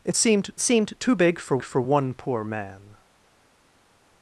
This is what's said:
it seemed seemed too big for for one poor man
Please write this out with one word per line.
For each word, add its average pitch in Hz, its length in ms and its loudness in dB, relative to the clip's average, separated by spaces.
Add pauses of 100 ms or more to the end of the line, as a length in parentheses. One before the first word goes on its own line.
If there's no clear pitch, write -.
it - 140 -4
seemed 214 460 2
seemed 226 400 0
too 247 160 2
big 175 220 4
for - 240 -2
for - 200 -2
one 131 320 2
poor 113 320 -6
man 104 500 -10 (1300)